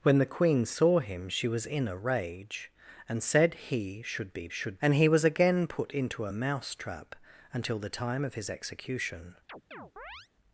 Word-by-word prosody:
When 140 -3 +7
the 135 - +5
Queen 150 -6 +3
saw 165 +9 +5
him 95 - -5
she 120 - 0
was 115 -1 -2
in 145 -4 -2
a 90 - -6
rage, 100 -3 -4 0.4
and 115 0 -4
said 155 +8 +5
he 110 -10 -6
should 110 -5 -6
be 85 - -9
should; 95 +3 -6
and 145 -1 +5
he 155 +1 +7
was 160 0 +5
again 180 +2 +5
put - - -6
into 125 -5 -3
a 100 - -6
mouse 130 +6 -3
trap - - -11 0.4
until 120 -2 -3
the 105 -1 -8
time 125 +3 -3
of 135 - -6
his 110 -3 -6
execution. 90 -9 -7
125 Hz, 175 wpm, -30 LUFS, 105-150 Hz, 0.4 s, When